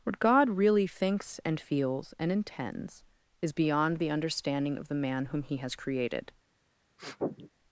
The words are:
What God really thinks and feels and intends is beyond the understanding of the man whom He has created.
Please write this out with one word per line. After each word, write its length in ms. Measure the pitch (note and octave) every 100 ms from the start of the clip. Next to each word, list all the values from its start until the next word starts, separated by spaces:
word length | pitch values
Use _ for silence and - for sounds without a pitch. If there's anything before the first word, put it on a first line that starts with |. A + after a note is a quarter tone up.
What 140 | - -
God 320 | A3 C4 C#4
really 380 | F#3+ G#3 G#3 G3
thinks 560 | - F#3+ G3 - -
and 160 | E3 D#3
feels 560 | - C#3+ C3+ C3 D3+ -
and 120 | E3+
intends 720 | G3+ G#3 - A#2+ - - - _ _ _ _
is 100 | D#3+
beyond 460 | D3 D#3 D3 D#3 E3
the 140 | D#3+
understanding 680 | D3+ D#3+ - D3 C#3 C#3+ C#3+
of 120 | D3+
the 120 | C#3+
man 260 | C3+ C3 C3+
whom 140 | D3
He 160 | C#3 C#3
has 180 | C3
created. 580 | - - C3 A#2+ B1 - _ _ _ _ _ _ _ - - - - D3+ _ _